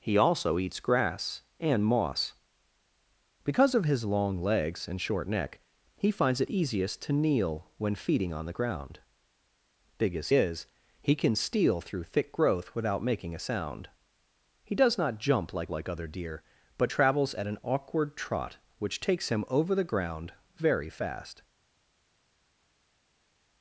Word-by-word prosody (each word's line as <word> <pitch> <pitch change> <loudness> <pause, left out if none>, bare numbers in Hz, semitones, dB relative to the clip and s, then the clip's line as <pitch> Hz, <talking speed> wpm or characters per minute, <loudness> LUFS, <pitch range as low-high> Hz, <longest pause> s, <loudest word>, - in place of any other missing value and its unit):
He 105 -2 +2
also 165 - +4
eats 95 0 -3
grass - - +1 0.2
and 140 -11 +2
moss. 110 - +2 1.1
Because 260 - +5
of 225 -7 +4
his 140 -5 +2
long 100 -3 0
legs 90 -4 0
and 95 +2 -5
short - - -2
neck - - -3 0.4
he 205 - +2
finds 130 -10 +2
it - - +1
easiest 110 - -1
to 145 - -1
kneel 115 - +1
when 105 -1 -1
feeding 95 -3 0
on 80 +1 -6
the 85 +4 -9
ground. 120 - -4 1.0
"Big 100 -6 +1
as 80 - -4
is, 85 -11 +3 0.3
he 145 - +4
can 115 -6 +2
steal 195 - +3
through 90 +1 -7
thick 85 - -1
growth 90 0 +1
without 110 -4 -1
making 105 -8 -2
a 80 - -7
sound. - - -5 0.8
He 205 - -4
does 245 -2 +5
not 130 - -1
jump 120 - +1
like - - -5
like 80 +3 -5
other 85 -2 -5
Deer, 80 -1 -8 0.3
but - - +2
travels 140 0 +3
at 100 - -4
an 105 0 -5
awkward 140 +4 -2
trot - - -4 0.2
which 105 - -3
takes 185 -3 +1
him 110 -3 0
over 155 +9 +3
the 190 -3 0
ground 85 -5 -3 0.2
very - - +1
fast. - - -8
110 Hz, 155 wpm, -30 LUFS, 90-145 Hz, 1.1 s, Because